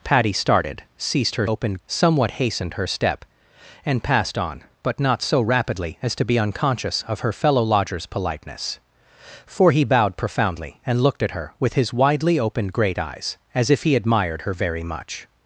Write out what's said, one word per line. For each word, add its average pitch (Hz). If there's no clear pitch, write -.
Patty 113
started, 85
ceased -
her 107
opened, 104
somewhat 147
hastened 101
her 95
step, -
and 131
passed 113
on, 80
but 127
not 135
so 135
rapidly 104
as 127
to 131
be 120
unconscious 107
of 110
her 113
fellow 135
lodger's 98
politeness; -
for 180
he 147
bowed 110
profoundly, 95
and 123
looked 135
at -
her -
with 127
his 127
widely 147
opened 107
great 98
eyes, -
as 123
if 143
he 151
admired 98
her 98
very 82
much. -